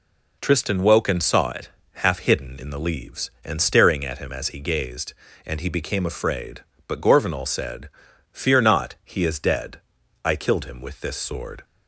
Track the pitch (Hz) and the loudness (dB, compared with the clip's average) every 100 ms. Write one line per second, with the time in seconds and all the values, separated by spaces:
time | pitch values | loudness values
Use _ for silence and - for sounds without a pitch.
0 | _ _ _ _ - 143 - 95 98 110 | _ _ _ _ 2 2 2 2 6 6
1 | - 90 - 104 64 - - _ _ - | 6 0 2 2 2 -6 -14 _ _ -2
2 | 95 87 - 98 65 65 71 71 82 78 | 0 0 2 0 0 -10 -8 -4 -4 -4
3 | 60 - - _ - 78 - 120 98 73 | -8 -12 -12 _ -8 -4 2 6 6 4
4 | 69 64 67 67 - 71 73 78 64 62 | -6 -8 -10 -8 -8 -6 -4 -4 -4 -8
5 | - - - - - 78 90 85 - 98 | -12 -14 -20 -18 -10 -6 -4 -4 -4 -4
6 | 87 - 85 65 57 57 _ _ - - | -4 -2 -2 -2 -8 -14 _ _ -10 0
7 | 101 143 107 71 65 - 64 58 - _ | 6 6 4 -6 -6 -6 -6 -10 -14 _
8 | _ _ _ - 131 135 113 85 62 - | _ _ _ -4 4 6 6 4 2 -14
9 | _ 98 85 78 95 64 57 - _ _ | _ 0 0 2 0 0 -4 -16 _ _
10 | _ _ 80 80 - 95 - 62 65 65 | _ _ -2 0 0 0 -2 -10 -10 -8
11 | 69 - - 69 57 52 - _ | -8 -8 -6 -8 -8 -12 -18 _